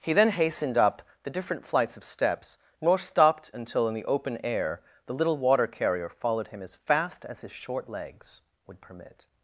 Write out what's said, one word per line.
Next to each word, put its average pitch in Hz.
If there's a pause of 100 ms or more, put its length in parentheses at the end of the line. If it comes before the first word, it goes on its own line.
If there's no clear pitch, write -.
He 160
then 214
hastened 151
up 107 (200)
the 143
different 180
flights 123
of 104
steps, - (240)
nor 175
stopped 160
until 120
in 110
the 110
open 135
air. 90 (260)
The 127
little 156
water 127
carrier 90
followed 113
him 98
as 92
fast 160
as -
his 123
short 127
legs 92 (240)
would 92
permit. - (180)